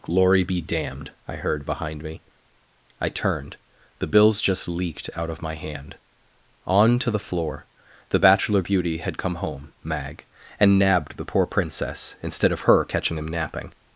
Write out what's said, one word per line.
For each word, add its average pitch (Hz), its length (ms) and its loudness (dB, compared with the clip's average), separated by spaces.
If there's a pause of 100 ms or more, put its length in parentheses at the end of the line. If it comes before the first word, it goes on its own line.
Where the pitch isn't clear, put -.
"Glory 92 400 4
be 90 180 -2
damned!" 73 500 -6 (160)
I - 80 -8
heard 78 280 -2
behind 78 400 -6
me. 78 200 -8 (800)
I - 80 0
turned. 78 480 -4 (400)
The 87 100 -4
bills 107 320 6
just - 260 0
leaked 85 480 -4
out 82 160 -4
of 80 120 -8
my 80 140 -4
hand 76 400 -10 (720)
on 110 340 4
to 123 100 0
the 104 100 -2
floor. 80 460 -4 (420)
The 92 120 2
Bachelor 98 420 4
Beauty 87 380 0
had 85 200 -6
come 90 180 -4
home, 76 360 -6 (100)
Mag, 76 420 -6 (360)
and 101 180 6
nabbed 95 380 2
the - 80 -6
poor 92 220 2
Princess, - 760 -2
instead 85 300 0
of 85 80 -4
her 92 240 6
catching 82 340 -2
him 78 100 -4
napping. 80 460 -6 (220)